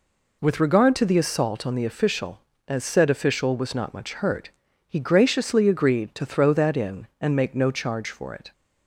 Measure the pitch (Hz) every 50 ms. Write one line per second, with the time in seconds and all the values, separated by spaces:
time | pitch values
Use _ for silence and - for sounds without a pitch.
0 | _ _ _ _ _ _ _ _ - 151 147 - 160 151 156 196 247 262 262 -
1 | 240 185 190 175 156 - - - 131 113 104 110 - 127 123 127 120 113 - -
2 | 113 104 - - 98 87 87 _ _ _ _ _ _ - 139 127 - - - 190
3 | 165 143 139 - - 143 - - - 131 131 120 131 - - 127 107 - - 104
4 | - - - - - 185 110 - - - _ _ _ _ _ _ _ _ - 160
5 | 127 - 170 185 240 262 - 262 233 - - 226 208 202 190 - 151 135 127 117
6 | 110 104 _ - 139 - - - 143 143 151 160 151 156 147 139 107 95 98 92
7 | 104 _ _ _ 143 147 143 135 131 131 - 131 131 131 131 - - 127 113 113
8 | 104 - - _ 65 65 - - - - _ _ _ _ _ _ _